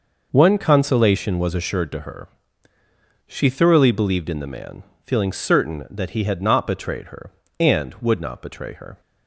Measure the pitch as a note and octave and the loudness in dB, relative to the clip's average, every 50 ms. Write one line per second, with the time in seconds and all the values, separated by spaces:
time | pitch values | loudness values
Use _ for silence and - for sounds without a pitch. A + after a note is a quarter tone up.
0 | _ _ _ _ _ _ - B2+ D#3+ F#3+ G#3 G3+ - - D3 C#3 C#3 - C3+ A#2+ | _ _ _ _ _ _ 4 6 6 6 4 2 2 4 4 4 4 2 2 4
1 | A2+ G#2 G2 - - G#2+ F#2 F2+ F2 F2 E2 F2+ E2+ - - F#2 E2+ D2 - D2+ | 4 4 2 2 0 -4 -2 0 -2 0 -2 -2 -4 -2 -2 -4 -4 -4 -6 -10
2 | D2+ D#2 - - - _ _ _ _ _ _ _ _ _ _ _ _ _ _ _ | -10 -10 -14 -14 -18 _ _ _ _ _ _ _ _ _ _ _ _ _ _ _
3 | _ _ _ _ _ _ - - - C3 - - E3 F3 E3+ D#3 C#3 B2+ G#2+ G2 | _ _ _ _ _ _ -6 0 0 0 2 4 4 6 6 6 6 6 4 2
4 | G#2+ F#2+ F#2+ F2+ D#2 E2+ D#2+ D2+ C#2+ C#2 B1+ A1+ G1+ G1+ G1+ G1+ - _ _ _ | 0 0 0 0 -2 -2 -4 -4 -6 -8 -8 -10 -12 -14 -14 -16 -20 _ _ _
5 | _ - C3 A2+ G2+ F#2+ F#2 - - - F3+ D3+ - D2 E2 D2 C#2 - - G2 | _ -2 -2 0 0 -2 -4 -6 -2 0 2 2 2 -2 -6 -8 -10 -10 -8 -8
6 | F#2+ F2 - A2+ G2+ G#2+ G2 F2 F#2 G#2+ A#2+ C3 - - G2 - - - D2+ A1+ | -8 -4 -4 -4 -2 -2 -2 -2 0 0 0 0 0 -4 -6 -6 -4 -8 -8 -8
7 | - - - - - - _ _ _ _ _ _ E3+ D3+ G#2 D#2+ C#2+ C2 - - | -10 -14 -16 -16 -16 -18 _ _ _ _ _ _ 2 2 2 2 -2 -6 -10 -4
8 | A2+ A#2 A2+ E2+ D#2+ C2 B1 - - - - - - G#1+ - - - G1+ - _ | 0 0 0 0 -2 -10 -10 -10 -12 -14 -12 -10 -12 -12 -12 -12 -16 -18 -18 _
9 | _ _ _ _ _ | _ _ _ _ _